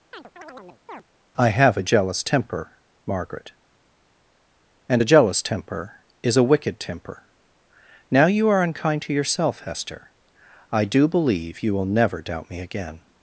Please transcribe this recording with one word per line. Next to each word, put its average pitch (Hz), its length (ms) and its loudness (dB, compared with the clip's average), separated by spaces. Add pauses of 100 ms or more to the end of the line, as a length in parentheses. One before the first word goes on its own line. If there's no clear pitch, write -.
(1400)
I 120 120 4
have 120 260 4
a 101 60 -4
jealous 95 400 0
temper, - 480 -4 (360)
Margaret; - 460 -8 (1400)
and 120 140 2
a 117 40 2
jealous 120 380 6
temper 90 600 -8 (180)
is 120 140 0
a 127 80 6
wicked 123 340 2
temper." - 460 -12 (840)
"Now 139 200 6
you 214 200 2
are 196 140 2
unkind 151 400 -2
to 147 120 -6
yourself, 143 480 -2
Hester. - 500 -12 (580)
I 107 140 0
do 135 240 4
believe 113 560 -2
you 107 100 0
will 95 160 -2
never 101 320 0
doubt 82 280 -10
me 90 100 -10
again." 82 400 -10 (220)